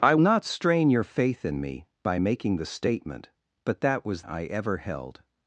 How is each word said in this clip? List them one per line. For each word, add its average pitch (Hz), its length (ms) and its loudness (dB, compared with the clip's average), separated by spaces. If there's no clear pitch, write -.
I 143 140 6
not 202 260 4
strain 170 460 2
your 120 140 4
faith - 420 -2
in 73 160 -4
me 67 240 -8
by 90 160 0
making 101 380 0
the 80 100 -4
statement, 80 640 -6
but - 180 -4
that 135 220 0
was 98 200 -6
I 82 240 -8
ever 101 320 -4
held. 67 440 -10